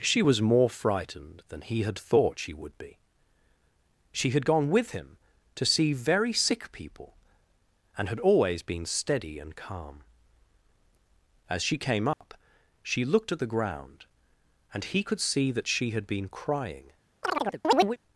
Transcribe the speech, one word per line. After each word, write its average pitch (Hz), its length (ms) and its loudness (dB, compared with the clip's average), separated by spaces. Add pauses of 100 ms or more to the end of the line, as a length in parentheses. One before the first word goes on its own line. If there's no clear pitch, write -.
She - 220 2
was 135 180 6
more 117 300 6
frightened 82 800 -4
than 78 100 -12
he 113 220 -2
had 104 160 -2
thought - 420 2
she - 140 -10
would 78 260 -14
be. - 200 -18 (1120)
She - 180 0
had 135 140 2
gone 151 260 2
with 226 220 2
him 69 240 -12 (400)
to 131 80 -4
see 151 280 2
very 175 400 2
sick - 380 -2
people - 460 -16 (800)
and 98 120 -2
had 113 120 -4
always 110 420 4
been 85 220 -6
steady 80 560 -4
and 76 160 -14
calm. 73 460 -12 (1500)
As 90 140 -2
she - 140 0
came 113 300 0
up, - 260 -4 (480)
she - 240 -2
looked 185 280 0
at 160 80 -6
the 123 80 -2
ground, 85 580 -6 (680)
and 101 140 -4
he 202 180 0
could - 160 -2
see 135 320 0
that 117 160 -2
she 120 240 0
had 107 140 -2
been 98 240 -4
crying. 98 640 -4 (1300)